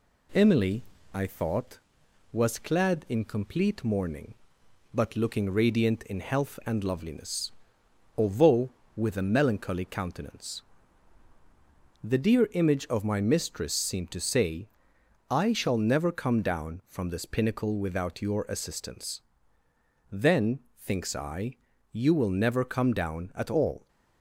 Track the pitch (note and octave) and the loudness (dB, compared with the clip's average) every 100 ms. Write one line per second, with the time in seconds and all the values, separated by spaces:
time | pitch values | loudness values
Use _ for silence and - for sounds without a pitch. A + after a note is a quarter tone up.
0 | _ _ _ F3+ G#3 D3+ F#2+ G#2+ - - | _ _ _ 4 6 6 4 -2 -8 -20
1 | - G2 F#2+ - E2 G2+ - - _ _ | -12 -6 -6 -4 -2 -2 -4 -20 _ _
2 | _ _ _ A2 A#2 - - E3 F#3+ E3+ | _ _ _ 0 0 0 -2 0 2 0
3 | - A#2 G#2 A2 G2+ E3 G3+ G3+ A#2 G2+ | -2 -4 -2 -4 -4 0 0 0 0 0
4 | F2+ D2 D2+ - - _ - - _ A2+ | 0 -6 -14 -20 -20 _ -20 -20 _ -2
5 | A2 G#2+ A2+ A2 G2 G2 A#2 A2+ A2+ A2+ | -2 0 -2 0 0 2 2 4 2 0
6 | - F#2+ - C3+ C#3+ - - A2+ G2 F2 | -4 -10 -2 -2 -2 -6 -4 -2 -2 -4
7 | E2 D2 - - - - - _ _ _ | -6 -12 -10 -8 -8 -12 -20 _ _ _
8 | _ - G#2+ G2+ D#3+ A#2+ C3 _ _ - | _ -2 0 6 6 6 0 _ _ -2
9 | A2 F#2+ F#2+ A#2 D3 G2+ - F2+ F#2 - | -2 0 2 4 2 0 -4 -4 -4 -6
10 | F2+ - D2 - - - _ - _ _ | -6 -8 -14 -14 -14 -14 _ -20 _ _
11 | - - - - - _ _ _ _ _ | -20 -20 -20 -20 -20 _ _ _ _ _
12 | G#2+ B2+ E3 B3+ G#3+ F3 E3 C#3 - A2+ | 0 2 6 6 4 4 4 2 0 -2
13 | G#2+ G#2 G#2 E3 - - D#2+ - - F#2+ | 2 2 4 2 0 -6 -4 -4 -4 -4
14 | E2+ F#2 - C3+ F2 E2 G#2+ _ _ _ | -6 -6 0 0 0 -2 -12 _ _ _
15 | _ _ _ C3 G#3 A3 D#3 A#2 G#2+ C#3+ | _ _ _ 0 0 0 0 2 2 2
16 | E3+ E3+ B2+ A#2+ F#2 E2+ D#2 F2 _ - | 0 -2 0 0 0 -2 -6 -10 _ -6
17 | F2+ E2+ - - A2 G#2+ G#2+ G#2 G2 F#2 | -6 -6 -6 -2 -2 -2 -4 -2 -2 -2
18 | F2+ - G2+ G#2 - G2 - - - - | -4 -4 -2 -2 -4 -6 -8 -10 -12 -12
19 | - - _ _ _ _ _ _ _ _ | -12 -12 _ _ _ _ _ _ _ _
20 | _ G2 C3+ F3 G#2+ C3 _ _ - F#2+ | _ 0 4 4 2 -2 _ _ -4 -4
21 | - C#2 C#2+ D#2+ A2+ - _ _ _ G#2+ | -4 -8 -6 -6 -6 -8 _ _ _ -2
22 | C3 E3 G#2+ F#2 A#2 B2 B2 - B2+ G2+ | 0 2 2 2 0 0 -2 0 0 0
23 | E2 D#2+ F2+ - A2+ D#3+ A2 - _ _ | -2 -6 -10 -8 -2 0 0 -2 _ _
24 | _ _ | _ _